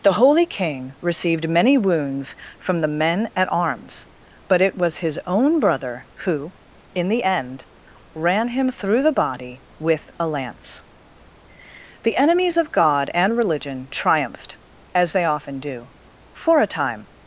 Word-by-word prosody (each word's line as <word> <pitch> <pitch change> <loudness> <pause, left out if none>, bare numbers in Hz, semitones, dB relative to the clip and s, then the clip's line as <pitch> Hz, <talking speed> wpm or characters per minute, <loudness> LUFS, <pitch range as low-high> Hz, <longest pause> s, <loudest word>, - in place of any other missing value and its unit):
The 195 -2 +5
holy 290 +9 +6
King 145 - -5
received 170 -1 +2
many 175 +12 +4
wounds 145 - 0 0.2
from 180 -2 -2
the 155 - +1
men 165 +8 0
at 185 0 +1
arms, 170 -3 0 0.4
but 185 -1 +4
it 195 0 +2
was 175 -2 +2
his 160 -3 -2
own 265 - +2
brother 125 - -1
who, 160 -1 -4 0.4
in 180 +1 -1
the 235 +2 +1
end, 135 -9 -2 0.5
ran 180 +8 +1
him 255 +1 -1
through 225 +1 0
the 310 +1 +4
body 125 - -3 0.2
with 160 -1 -1
a 170 - -1
lance. 135 -7 -4 1.2
The 225 - 0
enemies 340 +5 +4
of 330 -3 +1
God 145 -3 +3
and 190 +6 +2
religion 145 - -2
triumphed, - - 0 0.4
as 180 -2 +3
they 180 -3 +2
often 150 -3 -3
do' 130 -3 -9 0.4
for 325 -2 +3
a - - +1
time. - - -3
175 Hz, 150 wpm, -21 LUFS, 145-225 Hz, 1.2 s, holy